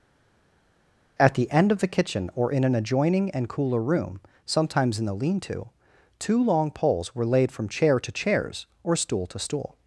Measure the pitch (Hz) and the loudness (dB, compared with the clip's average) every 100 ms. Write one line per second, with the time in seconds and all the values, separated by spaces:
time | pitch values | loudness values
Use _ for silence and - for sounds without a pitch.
0 | _ _ _ _ _ _ _ _ _ _ | _ _ _ _ _ _ _ _ _ _
1 | _ - 135 - 120 147 202 208 190 - | _ 4 4 6 2 2 2 2 0 0
2 | 175 104 90 - 120 135 131 120 107 131 | -2 -4 -4 -2 0 2 2 2 0 0
3 | 151 190 196 135 117 - 139 120 113 170 | 2 0 -2 -4 -4 -2 -2 0 0 -2
4 | 98 95 - _ - 160 160 147 127 107 | -2 -10 -18 _ -4 -2 0 2 0 0
5 | 110 98 139 196 - - - _ _ _ | -4 -2 -2 -4 -4 -10 -10 _ _ _
6 | _ _ - 233 240 165 156 - 156 90 | _ _ -2 2 2 2 0 0 0 2
7 | 87 120 117 131 127 - 107 - 156 127 | -2 -4 2 2 2 -2 -8 2 2 2
8 | - - 202 180 65 - - _ - 170 | 0 -4 0 0 -2 -10 -16 _ -2 -2
9 | - 107 90 117 - 147 - _ | 0 -4 -4 -8 -6 -6 -6 _